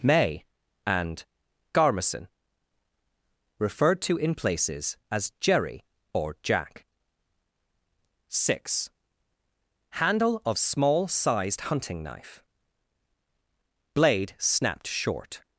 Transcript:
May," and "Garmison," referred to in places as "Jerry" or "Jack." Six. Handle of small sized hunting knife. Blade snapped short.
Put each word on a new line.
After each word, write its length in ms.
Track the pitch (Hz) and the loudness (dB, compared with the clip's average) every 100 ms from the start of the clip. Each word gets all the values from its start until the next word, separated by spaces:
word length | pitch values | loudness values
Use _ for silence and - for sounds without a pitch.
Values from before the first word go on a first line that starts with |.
May," 440 | 123 160 101 76 _ _ _ _ | 4 4 2 -2 _ _ _ _
and 380 | - 92 85 82 - _ _ _ _ | -2 0 -2 -8 -14 _ _ _ _
"Garmison," 540 | 170 156 98 - 62 87 _ _ _ _ _ _ _ _ _ _ _ _ _ | 4 4 4 -2 -4 -12 _ _ _ _ _ _ _ _ _ _ _ _ _
referred 420 | 104 - 156 185 | -4 2 2 2
to 140 | - 170 | 0 0
in 160 | 160 | 0
places 640 | 160 104 82 - 73 - - _ | 0 -2 0 -4 -4 -6 -8 _
as 200 | 107 - _ | -4 -4 _
"Jerry" 460 | - 175 78 58 _ _ _ | 2 2 0 -8 _ _ _
or 260 | 90 78 - | -2 -2 -6
"Jack." 440 | - 101 76 - _ _ _ _ _ _ _ _ _ _ _ _ _ _ _ | -2 -2 -2 -16 _ _ _ _ _ _ _ _ _ _ _ _ _ _ _
Six. 640 | - - 98 - - - _ _ _ _ _ _ _ _ _ _ | -2 0 -2 -2 -6 -6 _ _ _ _ _ _ _ _ _ _
Handle 460 | - 165 214 233 226 | -2 0 2 0 0
of 120 | 117 | -2
small 520 | 107 - - 143 156 190 | 0 0 2 2 2 0
sized 540 | - 151 110 95 - | 0 0 0 -2 -4
hunting 420 | - 147 - 85 | -4 -4 -4 -8
knife. 400 | 78 50 - - _ _ _ _ _ _ _ _ _ _ _ _ _ _ _ | -8 -12 -18 -20 _ _ _ _ _ _ _ _ _ _ _ _ _ _ _
Blade 420 | - 156 101 98 - | 4 4 4 -2 -4
snapped 500 | - - 120 80 - | -2 0 0 -4 -8
short. 540 | - - 69 - - _ | -4 -4 -4 -10 -18 _